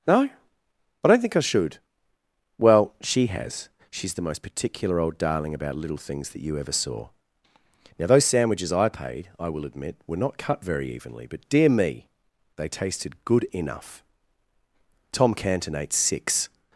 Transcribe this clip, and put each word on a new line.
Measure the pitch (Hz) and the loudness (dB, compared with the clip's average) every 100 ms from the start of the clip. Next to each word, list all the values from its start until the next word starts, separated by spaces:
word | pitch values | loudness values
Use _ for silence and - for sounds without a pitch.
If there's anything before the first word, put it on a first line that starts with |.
| - | 6
"No, | 214 277 - _ _ _ _ _ _ | 4 4 -4 _ _ _ _ _ _
I | 156 | 6
don't | 240 | 6
think | 233 | 4
I | 175 | 0
should." | 139 113 82 - _ _ _ _ _ _ _ - | 2 2 0 -6 _ _ _ _ _ _ _ 4
"Well, | 113 107 104 _ | 8 8 6 _
she | - 131 120 | -2 0 0
has. | 92 - - - _ _ | -2 -8 -12 -16 _ _
She's | - 95 | -10 -8
the | - | -6
most | 85 73 | -6 -6
particular | - - 117 - 98 87 | -10 -6 -6 -4 -2 0
old | 82 - | -2 -2
darling | 80 78 76 | -2 -2 -4
about | 76 73 | -6 -6
little | 69 80 73 | -6 -8 -8
things | - 71 71 | -8 -10 -10
that | - | -10
you | 76 76 | -8 -6
ever | 71 | -6
saw. | 71 69 57 55 _ _ _ _ _ _ _ _ - | -6 -6 -8 -12 _ _ _ _ _ _ _ _ -8
Now | 85 | 4
those | 135 | 4
sandwiches | - 123 117 95 87 | 6 2 2 0 0
I | 87 110 | 0 0
paid | - 65 62 90 - | -2 -10 -12 -14 -8
I | 85 | -6
will | 78 71 | -6 -8
admit | 69 71 - - | -8 -10 -12 -8
were | 85 | -4
not | 135 - | -4 -4
cut | - 143 | -4 -4
very | 92 76 65 | -2 -4 -4
evenly, | 60 62 58 60 | -10 -14 -16 -14
but, | - _ | -16 _
dear | 143 156 | 4 6
me! | 117 87 58 _ _ _ _ _ - | 4 2 -2 _ _ _ _ _ -10
they | 78 | -10
tasted | - 95 - - - | -6 -6 -6 -10 -12
good | - 120 117 | 2 2 2
enough. | 92 76 58 - - _ _ _ _ _ _ _ _ _ _ _ | -6 -6 -8 -16 -20 _ _ _ _ _ _ _ _ _ _ _
Tom | - 127 | 2 2
Canton | 104 98 92 82 | 2 -2 -2 -4
ate | 76 73 | -8 -4
six. | - - 71 - - - _ _ | -2 -2 -2 -4 -4 -4 _ _